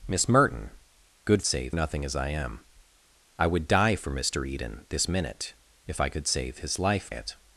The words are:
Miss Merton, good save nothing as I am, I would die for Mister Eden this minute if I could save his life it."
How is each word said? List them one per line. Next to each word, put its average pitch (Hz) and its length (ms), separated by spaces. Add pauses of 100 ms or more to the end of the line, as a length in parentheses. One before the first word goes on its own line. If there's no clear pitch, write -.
Miss 95 200
Merton, 120 440 (540)
good 104 200
save 64 320
nothing 78 320
as 69 120
I 69 120
am, 69 360 (760)
I 85 80
would 82 200
die 104 280
for - 160
Mister 67 340
Eden 60 440
this - 180
minute 85 480 (320)
if - 140
I 69 80
could 76 180
save 65 320
his - 200
life 95 360
it." - 300 (180)